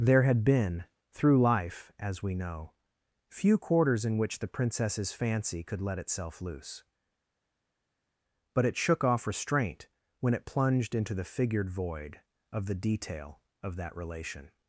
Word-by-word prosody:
There 130 +2 +8
had 125 -4 +4
been, 100 -10 +3 0.3
through 140 -4 +6
life, 105 -8 +1
as 100 -2 -6
we 100 -2 -2
know, 85 -3 -7 0.6
few 210 +2 +4
quarters 145 -10 +3
in 110 -2 0
which 110 -1 -1
the - - -5
Princess's 110 -5 -1
fancy 110 -7 -2
could 95 +4 -7
let 95 -1 -4
itself 85 -3 -5
loose; 85 -7 -9 1.7
but 125 - +3
it 120 - +1
shook 165 -5 +3
off 120 -2 +3
restraint 110 - -1 0.3
when 125 -2 +2
it 120 - -4
plunged 130 -4 +1
into 110 -2 -1
the 95 - -4
figured 110 -1 -1
void 85 -5 -7 0.3
of 110 -2 -4
the 100 0 -3
detail 90 -8 -4 0.2
of 95 -3 -7
that 85 -4 -8
relation. 85 -2 -9
105 Hz, 150 wpm, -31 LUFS, 90-125 Hz, 1.7 s, There